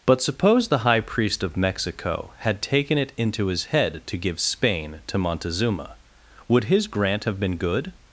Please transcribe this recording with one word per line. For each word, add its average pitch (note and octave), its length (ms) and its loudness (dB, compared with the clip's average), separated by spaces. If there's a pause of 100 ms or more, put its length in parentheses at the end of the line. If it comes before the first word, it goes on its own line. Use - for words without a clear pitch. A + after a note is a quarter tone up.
But B2+ 160 6
suppose A3 460 2
the C3+ 120 0
high A2+ 220 4
priest - 420 -2
of F2 120 -4
Mexico F2+ 840 -2
had G#2 220 -2
taken C#3+ 360 0
it C3+ 200 -2
into A2 300 0
his F2+ 180 -2
head E2+ 420 -2
to - 100 -6
give F2 220 -4
Spain D#2 680 -2
to - 100 -2
Montezuma, F2 800 -2 (500)
would A#2 180 4
his G3+ 220 0
grant G2+ 380 -2
have G2 160 -4
been F#2 180 0
good? G2+ 360 -2 (200)